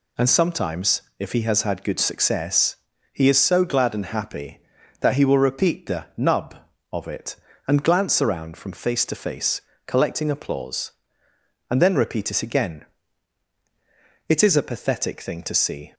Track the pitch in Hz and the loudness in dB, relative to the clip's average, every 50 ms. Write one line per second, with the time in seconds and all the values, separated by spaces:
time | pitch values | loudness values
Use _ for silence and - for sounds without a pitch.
0 | _ _ _ - 123 123 - - 165 175 170 - 98 82 80 87 98 - - - | _ _ _ 0 2 2 4 2 2 0 0 -2 -4 -2 -2 -2 -2 -2 -2 -2
1 | _ _ _ _ 101 - - 120 110 113 107 - - 107 98 95 - 104 95 - | _ _ _ _ -8 -2 -2 0 0 2 0 0 0 -2 -2 -2 -2 -2 -2 0
2 | - - - - - - 113 87 80 90 - - - - - _ _ _ _ _ | -2 -4 -2 -2 -2 -2 0 -2 -4 -2 0 0 0 0 -4 _ _ _ _ _
3 | _ _ _ - 139 135 135 - - - 180 180 180 - 151 135 127 120 110 107 | _ _ _ 2 4 4 4 4 2 2 2 2 2 2 2 0 0 0 0 -4
4 | 95 90 113 110 104 - - 78 71 69 - - _ _ _ _ - _ _ _ | -6 -4 -4 -6 -6 -6 -8 -10 -8 -10 -12 -18 _ _ _ _ -20 _ _ _
5 | - 117 113 135 139 135 135 135 135 135 131 - 190 180 - - - - 92 82 | 0 2 4 4 4 6 6 6 4 2 2 2 0 0 0 -2 -4 -4 -4 -4
6 | - - _ - 127 165 151 101 - - - - - _ _ _ _ _ - 87 | -4 -10 _ -2 0 2 0 0 -4 -8 -18 -20 -20 _ _ _ _ _ -8 -6
7 | 78 80 76 - - - - _ _ _ - _ _ - 143 143 143 165 175 185 | -6 -6 -8 -8 -8 -12 -14 _ _ _ -20 _ _ 2 2 4 6 4 4 4
8 | 202 180 - - 143 117 92 82 80 82 82 - - 98 87 - - 123 123 - | 2 0 0 2 2 0 0 -2 -4 -10 -12 -8 -10 -10 -10 -4 -2 -2 -2 -2
9 | - - - - - - 67 69 - - - - _ _ _ _ _ - - 131 | -2 -4 -6 -6 -6 -6 -6 -4 -4 -4 -4 -4 _ _ _ _ _ 0 2 2
10 | 147 - - - 156 151 143 143 - - 80 67 64 65 64 - - - _ _ | 2 2 0 -4 -2 -2 -2 -4 -4 -6 -4 -4 -4 -6 -8 -10 -10 -10 _ _
11 | _ _ _ _ _ _ _ _ _ _ _ _ _ _ 123 131 165 196 190 147 | _ _ _ _ _ _ _ _ _ _ _ _ _ _ 2 4 4 4 4 2
12 | 113 - - 113 - - 104 - - 113 - 139 113 90 80 76 - _ _ _ | 0 2 0 -4 -4 -2 -4 -4 -4 -2 -2 -2 -2 -2 -6 -10 -16 _ _ _
13 | _ _ _ _ _ _ _ _ _ _ _ _ _ _ _ _ _ _ _ _ | _ _ _ _ _ _ _ _ _ _ _ _ _ _ _ _ _ _ _ _
14 | _ _ _ _ _ _ 160 - - 202 147 151 - - 123 - - - 127 - | _ _ _ _ _ _ 2 4 4 4 4 2 0 0 -8 -4 -2 -2 -2 0
15 | - 95 - - - - 87 85 85 - 87 - - - 78 73 73 - _ | -2 -6 -6 -6 -8 -8 -8 -8 -6 -4 -2 -2 -2 -2 -4 -8 -12 -16 _